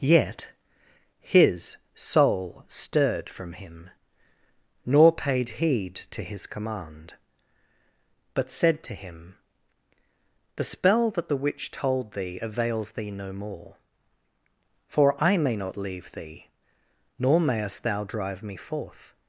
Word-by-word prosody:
Yet 160 +3 +4 0.7
his - - +4 0.2
Soul 95 -2 +1
stirred - - 0
from 85 -2 -11
him, 85 -1 -15 0.9
nor 150 +6 +8
paid 130 -6 -1
heed 115 - 0 0.2
to - - -6
his 100 -4 -7
command, 90 -8 -8 1.2
but - - -1
said 165 -2 +3
to 105 - -6
him, 90 -2 -14 1.2
'The - - -2
spell 220 +4 +3
that 170 -6 -4
the 145 - +1
Witch 145 +2 -3
told 130 -5 -2
thee 90 -3 -6
avails 115 -1 -2
thee 110 -1 -7
no 100 -1 -8
more, 100 +1 -10 1.1
for 140 -2 +4
I 190 +4 +5
may 140 -8 +1
not 95 -2 -6
leave 95 -3 -7
thee, 80 0 -13 0.7
nor 135 +6 +4
mayest 110 - -1
thou 105 -3 -1
drive 100 -1 -6
me 100 -3 -9
forth. - - -9
105 Hz, 120 wpm, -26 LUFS, 95-140 Hz, 1.2 s, nor